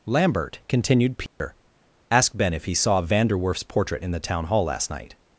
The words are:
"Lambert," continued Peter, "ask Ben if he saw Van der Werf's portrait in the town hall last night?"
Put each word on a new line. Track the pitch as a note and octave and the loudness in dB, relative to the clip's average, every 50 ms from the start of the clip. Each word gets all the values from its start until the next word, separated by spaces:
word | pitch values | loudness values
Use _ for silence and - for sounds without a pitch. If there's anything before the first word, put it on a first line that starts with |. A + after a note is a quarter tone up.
| _ | _
"Lambert," | A2 A#2 D3+ F#3 F3+ A#2 E2+ D2 - - - _ - | -2 0 2 2 2 2 0 -2 -4 -10 -18 _ 0
continued | - B2 A2 - C3+ B2 A#2+ C3 B2+ - | 0 0 4 4 4 4 4 2 0 -4
Peter, | - - _ _ - - - _ _ _ _ _ _ _ _ _ _ _ | -12 -14 _ _ -8 -8 -8 _ _ _ _ _ _ _ _ _ _ _
"ask | A2+ B2 B2 - - | 2 2 2 2 0
Ben | G#2+ G#2 F2+ E2 | 0 0 0 0
if | D2+ - | -2 -4
he | F#2+ F2+ | -4 -4
saw | - - A2+ G2+ F#2 | -2 0 2 2 2
Van | F2 E2 G#2 G#2 A#2 G#2+ | 2 2 2 2 2 2
der | G#2 | 0
Werf's | F#2 F2+ F#2 F2+ - - | 0 0 -2 -2 -4 -8
portrait | - - G#2+ G2 - - - | -2 0 0 0 0 -4 -6
in | - F2+ | -4 -4
the | F2 E2 | -4 -4
town | - - F#2 E2+ E2 | -4 -4 -4 -4 -2
hall | D#2+ G#2+ A2 F2+ | 0 0 0 0
last | D#2 B1+ - - - | 0 -2 -4 -6 -8
night?" | D#2 C#2+ - - - _ _ _ _ | -8 -12 -12 -16 -20 _ _ _ _